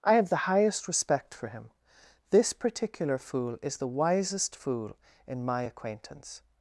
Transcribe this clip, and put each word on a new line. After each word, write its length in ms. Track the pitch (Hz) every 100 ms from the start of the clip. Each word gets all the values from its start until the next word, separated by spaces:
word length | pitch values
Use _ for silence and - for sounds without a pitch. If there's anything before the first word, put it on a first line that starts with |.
"I 100 | 202
have 160 | 226 190
the 180 | 160 -
highest 400 | 190 214 - -
respect 460 | 170 - 143 -
for 140 | - 110
him. 240 | 113 113 _ _ _ - _ _
This 220 | 196 233
particular 640 | - 240 - 220 - 151 131
fool 400 | - 131 120 117
is 160 | 143 -
the 100 | 131
wisest 680 | 127 160 185 190 190 -
fool 440 | - - 120 107 - _ _ -
in 180 | 123
my 180 | 123 123
acquaintance." 800 | 123 - 113 107 - - - - _ _